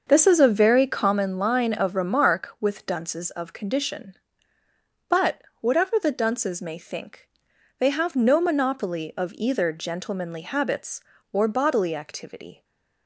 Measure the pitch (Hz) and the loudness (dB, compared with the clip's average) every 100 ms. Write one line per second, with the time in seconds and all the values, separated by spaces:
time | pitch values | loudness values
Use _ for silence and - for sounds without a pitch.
0 | - 294 392 339 262 208 214 247 262 - | 4 6 6 6 6 6 6 6 2 0
1 | 202 202 196 185 202 254 233 - 190 190 | 0 2 -2 -2 0 0 0 0 -2 -2
2 | 180 254 226 185 - - 208 202 - 170 | -2 2 2 2 -6 -4 -4 -4 -6 -6
3 | 170 170 175 - 165 - 202 262 277 - | -6 -8 -8 -8 -10 -8 -4 -2 -2 -8
4 | 196 - _ _ _ _ _ _ _ _ | -14 -20 _ _ _ _ _ _ _ _
5 | _ 359 277 - _ _ 240 302 381 440 | _ 2 2 -2 _ _ 0 0 2 0
6 | 311 - 226 240 196 175 175 165 - 170 | 0 0 -2 -2 -6 -6 -10 -12 -10 -12
7 | - - _ _ _ _ _ _ 262 285 | -12 -20 _ _ _ _ _ _ 0 2
8 | 339 277 226 302 349 285 262 262 190 170 | -2 2 4 4 4 2 0 -2 -4 -4
9 | 156 - 175 - 233 247 170 160 - 175 | -6 -6 -6 -2 -2 0 -2 -2 -6 -6
10 | - 190 175 165 170 277 262 - - - | -6 -6 -6 -10 -6 -4 -2 -4 -6 -16
11 | _ _ _ 196 220 220 294 254 175 156 | _ _ _ -2 0 0 0 0 -2 -4
12 | 151 - - - 82 - _ _ _ _ | -8 -16 -14 -14 -16 -18 _ _ _ _